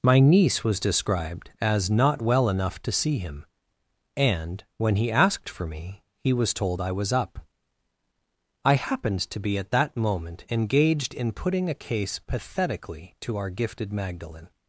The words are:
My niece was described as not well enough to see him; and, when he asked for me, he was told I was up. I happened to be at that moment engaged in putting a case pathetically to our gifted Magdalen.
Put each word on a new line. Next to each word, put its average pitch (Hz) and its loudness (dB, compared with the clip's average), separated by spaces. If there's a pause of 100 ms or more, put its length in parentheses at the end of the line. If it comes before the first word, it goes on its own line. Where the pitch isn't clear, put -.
My 127 8
niece 151 6
was 107 0
described 87 -2 (100)
as 107 0
not 123 2
well 120 2
enough 95 -2
to 104 -4
see 151 -2
him; 78 -8 (720)
and, 92 -2 (140)
when 110 2
he 113 0
asked 147 2
for - -6
me, 80 -10 (200)
he 131 2
was 120 0
told 90 -2
I 92 -2
was 101 -2
up. 127 -2 (1200)
I 143 6
happened 107 -2
to - -8
be 101 -2
at 95 -6
that 135 0
moment 90 -2
engaged 139 0
in 120 -2
putting 185 -4
a 151 -4
case - -6
pathetically 104 -6
to 110 -4
our 98 -4
gifted 104 -4
Magdalen. 87 -6 (200)